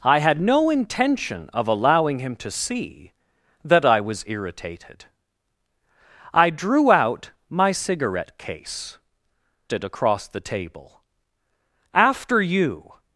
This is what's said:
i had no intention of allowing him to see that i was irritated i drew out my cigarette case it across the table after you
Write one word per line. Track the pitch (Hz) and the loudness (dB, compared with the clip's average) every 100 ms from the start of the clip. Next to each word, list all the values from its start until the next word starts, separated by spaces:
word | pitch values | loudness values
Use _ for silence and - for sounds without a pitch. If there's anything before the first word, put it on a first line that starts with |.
i | 135 147 | 4 4
had | 156 151 | 4 2
no | 196 277 320 | 2 2 2
intention | 294 220 - 262 269 - 92 78 | 0 -2 -2 0 0 -4 -10 -6
of | 117 113 | -4 0
allowing | 104 127 165 156 135 | 2 4 4 2 -2
him | 131 120 | -8 -8
to | 107 | -10
see | - - 247 165 - - _ _ _ _ _ | -8 -6 -6 -8 -14 -20 _ _ _ _ _
that | 151 170 | 2 4
i | 143 110 | 6 2
was | 104 104 - | 0 -8 -8
irritated | 107 92 - 87 87 - - - _ _ _ _ _ _ _ _ _ _ - - | -8 -8 -10 -12 -14 -18 -20 -20 _ _ _ _ _ _ _ _ _ _ -20 -2
i | 160 170 | 2 2
drew | 156 185 285 277 | 0 0 2 4
out | 180 117 - - _ _ | 4 4 -4 -12 _ _
my | 165 196 | 0 0
cigarette | 185 - 175 123 92 85 - | 0 -4 -2 -2 -2 -6 -12
case | - 80 - - - - _ _ _ _ _ _ _ | -12 -12 -12 -14 -14 -20 _ _ _ _ _ _ _
it | 104 | -6
across | 98 - 120 101 - | -6 -2 0 0 -4
the | 101 | -12
table | - 107 85 76 67 _ _ _ _ _ _ _ _ _ _ | -8 -8 -8 -14 -20 _ _ _ _ _ _ _ _ _ _
after | - 233 262 - 233 | 2 2 0 -2 0
you | 180 190 160 80 - - _ | 0 0 -2 -4 -16 -20 _